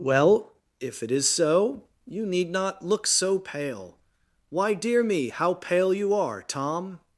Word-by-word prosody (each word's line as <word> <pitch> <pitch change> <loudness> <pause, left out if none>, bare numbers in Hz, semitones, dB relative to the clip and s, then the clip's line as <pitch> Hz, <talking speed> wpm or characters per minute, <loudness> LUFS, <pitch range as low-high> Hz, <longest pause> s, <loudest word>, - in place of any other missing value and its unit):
"Well, 135 +10 +4 0.3
if - - -9
it 115 - -7
is 135 +1 +4
so, 185 - +2 0.2
you 220 -3 -7
need 180 -2 -1
not 190 +1 -3
look 215 +4 -1
so 190 +1 +4
pale; 135 - -9 0.5
why, 195 +6 0
dear 235 +3 +1
me, 185 - 0
how 170 +9 -1
pale 180 +1 +1
you 200 +1 0
are, 200 - -2
Tom!" 165 +6 -6
180 Hz, 160 wpm, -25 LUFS, 145-200 Hz, 0.5 s, Well